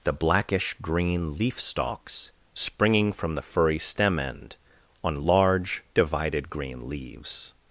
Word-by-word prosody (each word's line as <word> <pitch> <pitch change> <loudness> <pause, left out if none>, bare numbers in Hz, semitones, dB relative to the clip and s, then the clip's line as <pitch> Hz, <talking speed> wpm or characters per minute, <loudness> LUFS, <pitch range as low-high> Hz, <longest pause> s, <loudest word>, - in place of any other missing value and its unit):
The - - +1
blackish - - +1
green 85 -1 -1
leaf 115 +9 -1
stalks - - -2 0.2
springing 105 -1 +4
from 85 -4 -4
the 70 - -3
furry 80 +3 +2
stem 95 +1 +3
end 70 -2 -8 0.5
on 75 -1 -3
large 95 +1 +3
divided 80 0 +1
green 65 -5 -8
leaves. 70 -4 -7
80 Hz, 125 wpm, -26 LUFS, 75-95 Hz, 0.5 s, springing